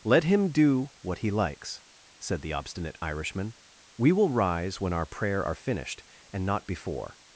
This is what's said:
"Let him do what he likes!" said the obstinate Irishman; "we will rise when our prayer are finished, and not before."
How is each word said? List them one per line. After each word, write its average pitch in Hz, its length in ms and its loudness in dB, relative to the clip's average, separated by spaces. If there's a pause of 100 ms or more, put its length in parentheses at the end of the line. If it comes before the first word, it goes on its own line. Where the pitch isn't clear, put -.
"Let 131 200 6
him 196 260 4
do 143 400 4 (120)
what 90 180 -4
he 110 100 -2
likes!" 98 520 -2 (380)
said 82 220 -4
the 76 120 -6
obstinate 76 480 -6
Irishman; 82 520 -6 (440)
"we 131 140 6
will 190 180 4
rise 95 520 0
when 92 120 0
our 85 120 0
prayer 98 400 -2
are 82 100 -2
finished, - 480 -6 (300)
and 95 120 -2
not 101 200 -2
before." 69 540 -8 (160)